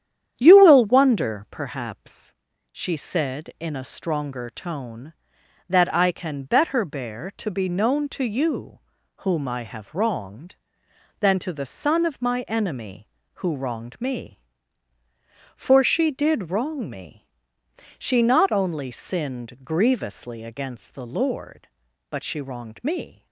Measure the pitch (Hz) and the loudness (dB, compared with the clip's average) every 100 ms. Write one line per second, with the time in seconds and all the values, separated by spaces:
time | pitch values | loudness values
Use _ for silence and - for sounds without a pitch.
0 | _ _ _ _ 254 392 392 277 208 254 | _ _ _ _ 10 12 12 10 8 6
1 | 277 214 123 107 - - 135 139 120 101 | 6 4 0 -4 -10 -8 -6 -4 -6 -8
2 | - - - _ _ _ _ - - 156 | -16 -18 -20 _ _ _ _ -8 -4 -4
3 | - 175 139 135 - - 165 143 131 - | -2 -2 -2 -6 -12 -10 -6 -6 -8 -8
4 | - 151 147 131 120 - 180 151 123 113 | -4 -2 -4 -6 -8 -8 -8 -8 -8 -12
5 | 143 _ _ _ _ _ _ 180 175 170 | -14 _ _ _ _ _ _ 2 2 2
6 | 180 - 170 143 135 247 330 262 165 139 | 0 -2 -6 -6 0 2 2 -2 -4 -6
7 | 120 110 170 - 214 185 185 175 226 294 | -6 -8 -10 -8 -6 -2 -2 0 0 0
8 | 294 - 247 208 330 220 - - _ _ | -4 -4 -4 0 -2 -2 -8 -18 _ _
9 | _ _ 190 165 139 123 113 113 104 160 | _ _ -2 0 -2 -6 -6 -10 -8 -4
10 | 220 143 98 104 170 - _ _ _ _ | -2 -2 -8 -14 -16 -20 _ _ _ _
11 | _ _ 202 190 185 143 135 - 294 330 | _ _ 0 2 -2 -6 -8 -4 0 0
12 | 339 - 247 247 - 226 202 131 110 98 | 0 -2 -4 -4 -4 -2 -2 -4 -10 -14
13 | - _ _ - 180 143 131 113 117 - | -18 _ _ -6 -4 -2 -4 -6 -10 -8
14 | 254 233 87 - _ _ _ _ _ _ | -6 -6 -8 -18 _ _ _ _ _ _
15 | _ _ _ _ - _ - 269 254 - | _ _ _ _ -20 _ 4 4 6 0
16 | 320 262 302 294 160 190 285 302 160 101 | 0 0 0 0 -2 -2 -2 -6 -8 -8
17 | 90 - _ _ _ _ _ _ - - | -14 -18 _ _ _ _ _ _ -20 -10
18 | - 247 233 269 381 202 185 156 131 - | 0 2 4 4 4 2 0 -4 -6 -8
19 | - 180 147 123 117 123 127 160 233 240 | -6 -4 -4 -6 -10 -14 -4 2 2 2
20 | 113 - - 117 113 113 135 120 - - | -4 -8 -10 -10 -10 -8 -8 -8 -12 -12
21 | 120 151 269 131 82 - _ _ _ _ | -8 -2 -2 -4 -10 -18 _ _ _ _
22 | _ 143 - 151 135 120 117 107 277 349 | _ -6 -4 -6 -8 -8 -10 -6 -4 -4
23 | - - _ | -8 -16 _